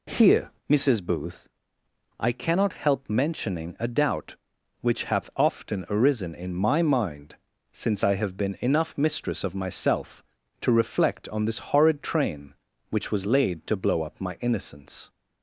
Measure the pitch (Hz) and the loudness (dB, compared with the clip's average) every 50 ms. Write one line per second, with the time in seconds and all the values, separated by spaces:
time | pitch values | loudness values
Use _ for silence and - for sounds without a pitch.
0 | _ - - - 233 190 120 82 - - _ _ _ - 147 139 - 139 120 104 | _ -10 2 6 6 8 6 6 2 -6 _ _ _ 0 2 4 4 4 2 2
1 | 90 87 87 78 71 85 - - - _ _ _ _ _ _ _ _ _ _ _ | 2 -2 -4 -2 -2 -8 -10 -12 -20 _ _ _ _ _ _ _ _ _ _ _
2 | _ _ _ - - 123 120 - - 165 170 185 202 190 - - - 151 139 135 | _ _ _ -2 -2 -2 -2 -2 -2 0 2 2 0 0 -2 -2 0 0 0 0
3 | _ - 107 117 139 160 156 - - 110 92 82 80 85 92 - 123 120 120 143 | _ -2 0 0 0 0 -2 -4 -4 -4 -4 -4 -4 -6 -4 -4 -4 -2 0 0
4 | 147 131 90 78 - - - _ _ _ _ _ _ _ _ _ - 120 117 - | 0 2 0 -4 -6 -10 -20 _ _ _ _ _ _ _ _ _ 0 0 0 0
5 | - - 110 101 - - _ - 143 151 - - - - 110 95 90 - 104 104 | -2 -2 -2 -2 -2 -4 _ 2 2 2 0 -4 -6 -6 -4 -4 -2 -2 0 4
6 | 120 143 139 110 98 85 82 - 90 92 87 90 98 110 135 165 175 151 143 123 | 4 4 2 0 -4 -6 -6 -6 -6 -4 -2 0 0 2 2 2 2 2 2 0
7 | 104 85 73 73 73 76 - _ _ _ _ _ _ _ _ - - 117 107 - | 0 -2 -4 -8 -14 -18 -20 _ _ _ _ _ _ _ _ -4 -2 0 2 2
8 | - 101 101 95 107 95 92 98 101 98 98 - - 123 143 156 165 - - - | 2 2 2 0 -2 -4 -2 -2 -2 -2 -2 -2 -2 0 0 0 0 -2 -2 -2
9 | 143 156 - - - 92 80 - - 92 87 98 92 92 - - - 143 113 78 | 0 0 0 -2 -4 -4 -4 -2 -4 -4 -4 -4 -4 -2 -2 0 2 2 2 0
10 | 67 - - - _ _ _ _ _ _ _ _ - - 117 117 113 - - - | -2 -10 -16 -20 _ _ _ _ _ _ _ _ 0 4 4 4 2 2 0 0
11 | 170 131 - - - - 98 107 107 110 110 - - - - 147 156 160 156 143 | 0 0 0 -4 -12 -6 -4 -2 -2 -2 -2 -4 -4 0 4 4 4 4 4 0
12 | - - - 160 139 107 78 71 71 71 - _ _ _ _ _ _ _ - 107 | -6 -4 -2 0 0 -2 -4 -8 -12 -16 -20 _ _ _ _ _ _ _ -2 -2
13 | - - 110 98 95 101 120 143 131 98 90 82 _ - 107 98 95 101 92 82 | -2 0 -2 -2 0 2 2 2 2 0 -2 -4 _ -4 -4 0 0 0 0 0
14 | 80 76 _ _ 95 92 87 - - 120 117 98 - - - 73 71 - - - | -2 -4 _ _ -6 -6 -6 -4 -2 -2 -2 0 -2 -6 -8 -8 -12 -10 -10 -10
15 | - - _ _ _ _ _ _ | -10 -12 _ _ _ _ _ _